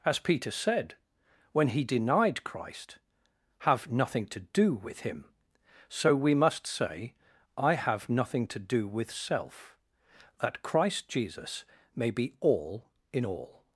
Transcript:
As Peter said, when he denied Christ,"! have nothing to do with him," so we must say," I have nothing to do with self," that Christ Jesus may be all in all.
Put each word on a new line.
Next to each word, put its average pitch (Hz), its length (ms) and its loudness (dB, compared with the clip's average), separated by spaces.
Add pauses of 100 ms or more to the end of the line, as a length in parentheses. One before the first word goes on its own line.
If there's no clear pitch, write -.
As 147 160 2
Peter 131 320 0
said, - 440 -2 (560)
when 151 180 4
he 131 140 0
denied 131 600 2
Christ,"! - 540 -12 (600)
have 131 320 2
nothing 117 360 0
to - 120 -12
do 190 340 4
with - 280 -8
him," 80 300 -8 (560)
so - 280 4
we 143 180 4
must 147 320 2
say," - 480 -4 (440)
I 147 180 4
have 113 340 -2
nothing 120 380 0
to - 120 -10
do 104 280 -2
with 107 240 -6
self," - 680 -8 (640)
that - 240 -4
Christ - 440 2
Jesus - 580 -4 (300)
may 117 140 0
be 120 300 -4
all 98 500 0 (240)
in 123 120 0
all. 87 380 -10 (120)